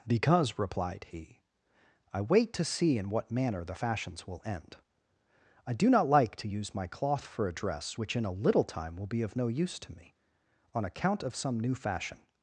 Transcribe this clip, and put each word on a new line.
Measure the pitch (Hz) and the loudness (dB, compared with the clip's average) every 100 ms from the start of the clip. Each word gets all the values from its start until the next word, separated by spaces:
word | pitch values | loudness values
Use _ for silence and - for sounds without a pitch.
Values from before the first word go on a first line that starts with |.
| - | 2
'Because' | 117 147 175 143 - | 2 6 6 4 -2
replied | 95 - 90 95 - | -2 -2 -4 -6 -12
he, | 85 78 - _ _ _ _ _ _ _ | -12 -14 -20 _ _ _ _ _ _ _
'I | 98 | -4
wait | 104 196 233 | 4 4 4
to | - | -2
see | 165 - 170 120 | -4 2 2 2
in | 98 | 0
what | 107 - | -2 0
manner | 120 131 95 | 0 0 -2
the | 85 | -4
fashions | 92 120 107 - 87 - | -4 -2 -2 -4 -12 -12
will | 87 | -10
end. | 113 92 - - _ _ _ _ _ _ _ _ - | -6 -8 -10 -20 _ _ _ _ _ _ _ _ -8
I | |
do | 113 233 | 2 6
not | 240 151 | 6 8
like | 143 120 - | 6 6 -2
to | - | -4
use | 104 104 | -4 -4
my | 98 90 | -4 -6
cloth | - 139 139 | -4 -2 -2
for | - - 101 | -4 -2 -2
a | |
dress | 85 101 76 - | -2 -4 -4 -8
which | - 107 123 | -6 -4 -2
in | 107 | -2
a | |
little | 92 139 202 | 0 2 2
time | 123 - 82 85 | 2 -4 -8 -8
will | 101 | -6
be | 117 | -4
of | 107 127 | -2 -2
no | 120 | -2
use | 123 180 - | -2 -4 -6
to | - - | -14 -16
me, | - _ _ _ _ _ _ | -18 _ _ _ _ _ _
on | 117 | -4
account | 95 - 185 202 | -4 0 0 0
of | 131 | -4
some | - 139 117 | -4 -4 -2
new | 117 | -2
fashion. | 131 107 87 - - _ _ | -2 -2 -4 -6 -12 _ _